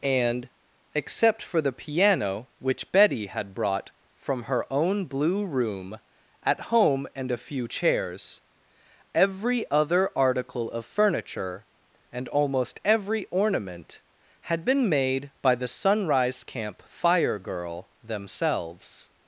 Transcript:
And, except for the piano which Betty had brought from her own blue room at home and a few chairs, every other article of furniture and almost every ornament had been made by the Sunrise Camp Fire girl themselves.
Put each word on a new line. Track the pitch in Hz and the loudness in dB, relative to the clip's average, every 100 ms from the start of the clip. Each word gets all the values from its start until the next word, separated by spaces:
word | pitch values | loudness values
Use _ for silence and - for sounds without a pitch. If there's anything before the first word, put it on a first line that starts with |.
And, | 139 131 120 123 123 _ _ _ _ | 2 2 2 -2 -6 _ _ _ _
except | 151 - - 226 220 | -6 0 4 4 2
for | - 170 | -2 0
the | 143 | 0
piano | - - 151 202 165 101 98 127 _ | -4 -4 2 4 4 0 -2 -8 _
which | 131 127 - | -2 -2 0
Betty | 190 202 127 98 | 4 4 4 -4
had | 110 101 | -6 -6
brought | 101 104 98 - _ _ _ | -2 0 0 -4 _ _ _
from | - 131 | -4 -4
her | 117 127 - | 0 -2 0
own | 139 170 202 | 0 0 0
blue | 151 135 151 196 | -2 0 0 0
room | 202 135 113 98 92 107 _ _ _ _ | -2 0 0 -2 -8 -12 _ _ _ _
at | 139 - | -2 -2
home | - 233 180 135 139 | 2 4 4 2 -4
and | 139 131 | -6 -4
a | 120 | -4
few | - 139 | -4 -6
chairs, | 120 - 170 123 92 92 - - _ _ _ _ _ _ _ | -4 0 2 2 -2 -6 -6 -6 _ _ _ _ _ _ _
every | 165 196 190 226 247 - | 2 2 2 0 0 2
other | 151 147 175 190 139 | 2 4 2 2 2
article | 131 127 123 127 113 | 2 2 -4 -6 -4
of | 117 | -6
furniture | - - 208 131 - 110 92 92 _ _ _ _ _ | -4 2 2 2 -4 -6 -6 -8 _ _ _ _ _
and | 123 131 | -10 -2
almost | 143 147 135 123 - | 0 0 0 -2 -2
every | 196 220 196 220 - | 0 0 0 -6 -2
ornament | 185 214 151 95 87 80 - _ _ _ _ | 0 0 0 -4 -10 -12 -16 _ _ _ _
had | - 165 | -4 -2
been | 180 277 233 | 0 2 2
made | 147 131 131 139 _ | 2 2 -2 -4 _
by | 131 | 2
the | 123 123 | 2 2
Sunrise | - 196 214 180 135 127 127 | 2 2 2 2 2 2 -2
Camp | - 131 107 - | -6 -6 -8 -8
Fire | - - 170 180 139 107 | -20 -2 2 2 2 -2
girl | 101 92 87 85 - _ | -4 -6 -6 -8 -12 _
themselves. | 110 107 98 - 165 113 82 90 - - - _ | -8 -6 0 0 2 0 -4 -10 -10 -10 -12 _